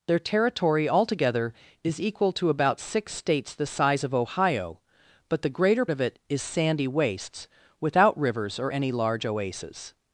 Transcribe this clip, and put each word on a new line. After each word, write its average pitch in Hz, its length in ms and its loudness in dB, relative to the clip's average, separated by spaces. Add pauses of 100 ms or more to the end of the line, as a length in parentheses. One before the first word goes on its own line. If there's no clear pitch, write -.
Their 170 120 2
territory 165 680 2
altogether 127 640 0 (300)
is 160 160 -2
equal 202 340 0
to 180 160 0
about 139 300 2
six - 340 -6
States - 400 -2
the 147 140 -4
size 143 360 2
of 131 100 -4
Ohio, 120 680 0 (480)
but 160 140 -2
the 156 80 0
greater 196 420 2
of 135 100 -4
it 120 180 -2 (100)
is 139 120 -2
sandy 160 460 0
wastes, 127 640 -4 (320)
without 185 380 4
rivers 113 400 -2
or 131 140 -2
any 139 200 -2
large 113 340 -2
oases. 101 680 -6 (180)